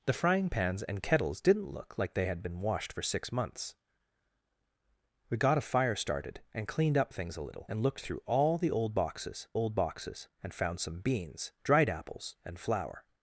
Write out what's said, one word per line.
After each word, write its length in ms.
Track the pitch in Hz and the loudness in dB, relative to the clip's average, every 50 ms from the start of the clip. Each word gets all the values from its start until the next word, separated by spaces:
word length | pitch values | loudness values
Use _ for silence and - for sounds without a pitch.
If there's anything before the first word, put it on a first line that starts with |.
| _ | _
The 60 | - 123 | 0 0
frying 360 | - - 175 185 196 190 180 | 2 4 4 4 4 2 2
pans 320 | - 113 92 90 92 98 - | 2 2 2 2 0 -2 -4
and 200 | - 101 98 - | -4 -4 -4 2
kettles 380 | - 165 151 92 73 - - | 2 2 4 4 0 -2 4
didn't 280 | - 180 202 214 196 67 | 6 6 6 6 2 -6
look 280 | - 64 - _ - | -8 -8 -10 _ -2
like 180 | - 98 90 _ | -2 -2 0 _
they 100 | 104 92 | 0 0
had 160 | 92 90 85 | 0 0 -2
been 200 | 98 90 87 87 | -4 -4 -4 -2
washed 300 | 98 107 101 85 - - | -2 0 0 -2 -4 -6
for 120 | - - 80 | -8 -6 -4
six 280 | - - - - - | -2 -2 -4 -4 -2
months. 440 | 117 123 117 76 - - - - - _ _ _ _ _ _ _ _ _ _ _ _ _ _ _ _ _ _ _ _ _ _ _ _ _ _ _ _ _ _ _ | -4 -4 -4 -4 -6 -12 -12 -12 -12 _ _ _ _ _ _ _ _ _ _ _ _ _ _ _ _ _ _ _ _ _ _ _ _ _ _ _ _ _ _ _
We 80 | 120 | 0
got 220 | 113 135 131 151 147 | 2 4 4 4 4
a 80 | - | 2
fire 280 | - - 127 131 123 104 | 2 2 2 2 2 0
started 460 | - - - 76 71 69 65 - - - _ - | -2 -2 -2 -2 -2 -4 -6 -10 -12 -16 _ -6
and 140 | - 107 | -6 -6
cleaned 300 | - - - 160 156 143 | -2 0 2 2 4 4
up 160 | 139 127 - - | 4 2 2 -2
things 240 | - 85 85 82 | -6 -6 -6 -6
a 40 | 85 | -6
little 240 | 73 67 - - - - | -8 -8 -8 -12 -8 -6
and 140 | 110 110 113 | -2 2 2
looked 180 | 135 - - | 0 0 0
through 220 | - - 82 - _ | -6 -6 -6 -6 _
all 320 | - 113 131 143 156 165 | 0 2 4 4 4 2
the 140 | 160 175 160 | 2 0 2
old 240 | - 113 113 107 107 | 2 2 0 2 2
boxes 520 | 98 85 78 - - - - - - - _ | 2 0 0 -2 -8 -8 -8 -8 -10 -14 _
old 240 | _ 113 113 113 110 | _ 0 0 2 2
boxes 520 | 107 87 78 - - - - - - - _ _ _ | 2 2 0 0 -6 -10 -8 -10 -10 -14 _ _ _
and 120 | - 92 - | -10 -10 -4
found 260 | - 95 85 87 87 | -2 -2 -2 0 -2
some 200 | - - 82 90 | -4 -6 -6 -2
beans, 520 | 98 131 131 104 87 76 - - - - _ _ _ | 0 0 0 0 -2 -6 -10 -10 -12 -12 _ _ _
dried 260 | - 139 156 156 110 | 4 6 6 6 4
apples 460 | 85 80 - - - - - - - _ _ | 0 -4 -8 -10 -12 -10 -10 -12 -14 _ _
and 140 | - 87 90 | -12 -12 -6
flour. 460 | - - 113 98 82 62 - - _ _ _ _ | -2 -2 -2 0 -2 -6 -8 -12 _ _ _ _